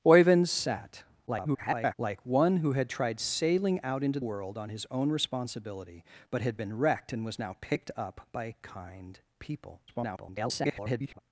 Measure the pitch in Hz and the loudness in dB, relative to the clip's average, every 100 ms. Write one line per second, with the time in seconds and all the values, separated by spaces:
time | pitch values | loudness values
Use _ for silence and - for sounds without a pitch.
0 | 160 175 175 175 175 - 139 107 107 - | 12 10 10 8 6 0 -2 -4 -6 -20
1 | - _ - 110 107 139 - 127 113 110 | -20 _ -6 -4 -2 -2 -2 0 -2 -2
2 | 113 98 123 131 170 185 156 135 127 - | -4 -4 0 4 4 4 2 0 -2 -2
3 | 120 117 - - 160 180 196 185 131 135 | -4 -2 -6 -2 2 2 2 -2 -2 -2
4 | 139 139 117 101 95 107 104 107 - 127 | 0 0 -4 -6 -6 -8 -8 -10 -6 -2
5 | 143 151 - 131 123 117 107 95 90 85 | 0 0 -2 -4 -6 -8 -8 -10 -12 -16
6 | - - - 123 120 110 101 110 151 117 | -20 -20 -6 -2 -2 -2 -6 0 0 0
7 | - 117 113 - 110 - - 147 - - | -4 -6 -6 -6 -8 -8 -4 -4 -4 -6
8 | 101 - - 123 113 107 - 98 90 95 | -8 -8 -12 -8 -8 -12 -14 -14 -14 -14
9 | 92 95 _ _ - 151 - 85 - - | -16 -16 _ _ -12 -10 -12 -20 -10 -6
10 | 117 95 - 98 117 - 139 - 104 120 | -6 -6 -10 -6 -4 0 -2 -2 -4 -4
11 | 139 - _ | -4 -10 _